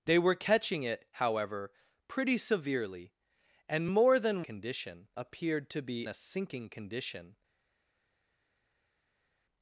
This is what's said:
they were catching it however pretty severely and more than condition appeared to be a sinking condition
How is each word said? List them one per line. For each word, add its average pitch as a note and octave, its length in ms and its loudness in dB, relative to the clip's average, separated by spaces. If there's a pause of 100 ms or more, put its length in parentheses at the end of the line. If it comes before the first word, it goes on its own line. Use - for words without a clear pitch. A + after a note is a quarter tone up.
they E3 120 6
were F3+ 180 6
catching F#3+ 480 2
it A#2 300 -4
however G#2+ 580 0 (360)
pretty C4 300 0
severely B2 760 -2 (560)
and E3 220 0
more B3 280 6
than G3+ 260 0
condition G#2 760 -8
appeared D3 540 -4
to D3+ 120 -4
be A#2+ 260 -4
a G#2+ 60 -6
sinking C3 560 -6
condition G2+ 680 -10 (2250)